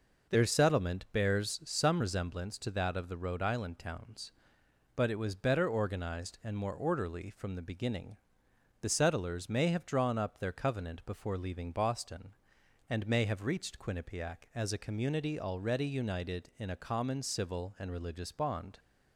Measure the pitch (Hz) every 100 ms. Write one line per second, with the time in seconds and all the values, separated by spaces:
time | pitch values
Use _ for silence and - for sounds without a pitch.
0 | _ _ _ 113 117 - 151 139 90 92
1 | - 107 101 101 104 - - - 147 170
2 | 101 92 87 87 92 - 117 98 90 90
3 | 87 87 90 87 98 120 92 85 87 82
4 | 113 107 - _ _ _ _ _ _ -
5 | 120 107 110 95 127 139 180 113 104 95
6 | 85 85 90 - 113 104 101 - 151 165
7 | 87 87 92 - 101 90 85 87 123 98
8 | 95 107 _ _ _ _ _ _ 107 -
9 | 151 147 87 87 90 113 170 170 - 135
10 | 127 113 104 - 95 - 135 110 87 82
11 | - 101 107 92 92 90 87 85 110 117
12 | - 80 95 - _ _ _ _ _ 117
13 | 101 117 104 98 104 185 - - - 90
14 | - 90 82 82 - 117 107 104 - 107
15 | 127 156 151 151 95 92 104 127 143 135
16 | 117 90 90 90 - - 101 90 - 117
17 | 127 135 131 - 90 90 90 - 95 87
18 | 85 85 87 - 147 92 - - _ _
19 | _